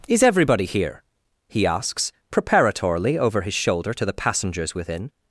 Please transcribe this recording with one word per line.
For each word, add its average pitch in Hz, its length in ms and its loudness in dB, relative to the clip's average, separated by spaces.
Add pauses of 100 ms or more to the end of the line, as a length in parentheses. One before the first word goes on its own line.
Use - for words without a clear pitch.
'Is 233 160 4
everybody 147 420 4
here?' 90 380 -4 (440)
he 104 180 0
asks - 460 -2 (200)
preparatorily 117 840 2
over 110 240 0
his 95 120 -6
shoulder 95 400 -2
to - 120 -4
the 95 80 -4
passengers 87 600 -4
within. 87 380 -8 (180)